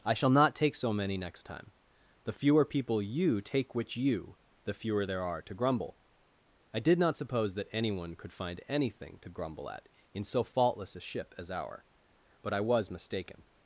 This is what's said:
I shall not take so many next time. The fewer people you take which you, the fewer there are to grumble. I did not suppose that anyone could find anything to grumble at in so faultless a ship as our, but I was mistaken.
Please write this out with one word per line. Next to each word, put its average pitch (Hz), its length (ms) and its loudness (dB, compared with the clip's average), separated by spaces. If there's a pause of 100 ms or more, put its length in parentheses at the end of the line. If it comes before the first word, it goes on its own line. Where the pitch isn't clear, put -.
I 113 100 0
shall 135 160 4
not 139 260 8
take 151 200 2
so 120 160 -2
many 101 260 0
next 87 260 -8
time. - 280 -14 (520)
The - 80 -4
fewer 143 340 6
people 120 360 0
you 117 400 2
take - 340 -4
which 117 200 -2
you, 120 420 0 (260)
the 101 100 -4
fewer 104 320 0
there 92 180 -2
are 85 200 -4
to - 100 -12
grumble. 113 440 -2 (760)
I 110 60 -2
did 160 180 6
not 170 200 2
suppose 113 380 0
that 98 160 -4
anyone 98 440 -2
could - 160 -14
find 87 360 -8
anything 135 540 -4
to - 80 -14
grumble 80 400 -8
at - 200 -12 (240)
in 101 100 -4
so 120 200 0
faultless 123 520 0
a 90 40 -10
ship - 380 -8
as 85 140 -10
our, 80 340 -8 (560)
but 101 120 -4
I 101 80 0
was 110 280 2
mistaken. - 540 -8 (220)